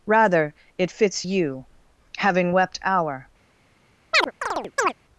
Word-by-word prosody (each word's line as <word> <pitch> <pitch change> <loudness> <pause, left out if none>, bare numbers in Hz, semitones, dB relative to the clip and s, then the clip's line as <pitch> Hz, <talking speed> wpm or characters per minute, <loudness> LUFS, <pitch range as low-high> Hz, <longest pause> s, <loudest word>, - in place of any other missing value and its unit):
Rather 190 -9 +4 0.2
it 180 -1 0
fits 185 0 -1
you, 165 -9 -2 0.5
having 185 -3 +2
wept 185 0 +1
hour. 160 -8 -1
180 Hz, 80 wpm, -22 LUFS, 155-190 Hz, 0.5 s, Rather